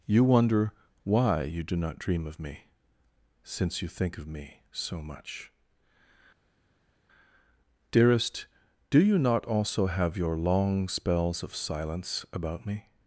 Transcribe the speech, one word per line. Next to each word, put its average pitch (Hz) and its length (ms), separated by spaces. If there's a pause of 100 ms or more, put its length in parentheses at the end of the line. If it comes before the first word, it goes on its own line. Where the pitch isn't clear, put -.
You 110 180
wonder 117 500 (300)
why 101 400
you 80 200
do 87 120
not 85 240
dream 85 260
of 78 140
me, 73 260 (800)
since - 380
you 90 60
think 90 300
of 76 100
me 76 440
so - 300
much. - 520 (2250)
Dearest, 120 560 (440)
do 151 140
you 208 140
not 123 280
also 107 420
have 90 300
your 82 180
long 95 520
spells 87 540
of - 140
silence 80 760
about 82 340
me? 104 240 (160)